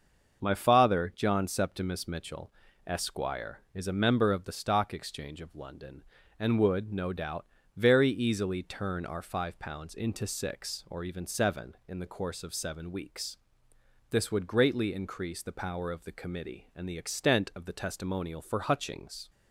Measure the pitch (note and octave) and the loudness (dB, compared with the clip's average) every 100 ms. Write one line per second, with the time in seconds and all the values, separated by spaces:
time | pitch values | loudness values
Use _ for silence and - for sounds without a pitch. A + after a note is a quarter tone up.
0 | _ _ _ _ G2+ G2 - B2 B2 F#2 | _ _ _ _ 0 2 8 8 8 6
1 | F2 - G#2+ G2 F#2+ - F#2+ - F#2 F2 | 2 0 2 2 2 0 -2 0 -4 -2
2 | - E2 - D#2 - _ - _ - F2 | -4 -6 -8 -12 -12 _ -20 _ -6 -4
3 | - - C2+ C2 A1 - _ F#2+ F#2+ F#2+ | -2 -4 -4 -4 -8 -12 _ -6 -2 2
4 | A2 B2 G#2+ G2 - - - G#2 G#2 F2 | 4 6 4 4 -2 -8 2 2 2 -6
5 | - - D2 D#2 D#2+ D2+ C2+ D2 C2+ C#2 | -10 -10 -10 -10 -12 -12 -14 -14 -16 -16
6 | - - _ _ A2 A2+ G#2 F#2 G#2+ G2 | -20 -20 _ _ 2 6 6 4 0 -4
7 | F2+ F2 D#2 E2 - _ _ - A#2 C3 | -2 -4 -4 -6 -10 _ _ 4 6 8
8 | C#3 G#2+ A#2+ G#2 G2 F#2 F2+ - G2 F2+ | 6 4 2 2 0 -2 -4 -6 -4 -2
9 | F2 E2 - F#2 F2 - - D2+ D#2+ - | -4 -8 -4 -4 -4 -6 -10 -10 -10 -4
10 | A2+ A2 G#2 - - - - - - E2+ | -4 -2 -4 -2 -4 -6 -8 -10 -8 -6
11 | F2 F2+ E2+ - G#2+ D2+ A#1+ - - F#2 | -6 -6 -6 2 2 0 -12 -16 -10 -8
12 | F2 - F2+ E2 F2 - E2+ D#2+ E2+ F#2 | -8 -4 -4 -4 -8 -6 -6 -6 -8 -8
13 | C#2+ - - - _ _ _ _ _ _ | -8 -10 -10 -10 _ _ _ _ _ _
14 | _ A2+ - G#2+ F2+ G#2+ C3+ B2 A2 F#2 | _ 0 2 -2 2 6 6 4 0 0
15 | F#2 - F2 E2 - - F#2 F2 F2 E2+ | -6 -6 -6 -6 -10 -6 -6 -4 -4 -6
16 | - - F2+ F2+ D2+ B1 - - F2+ E2 | -10 -10 -6 -6 -6 -12 -16 -8 -6 -6
17 | - - D3 A#2+ F#2+ - F2 - F#2 - | -6 0 4 4 2 -6 -10 -6 -6 -4
18 | F#2+ F#2+ E2+ D#2+ - G#2+ - C#3+ - - | -2 -2 -2 -8 -4 -4 0 0 -2 -10
19 | - - - _ _ | -12 -16 -16 _ _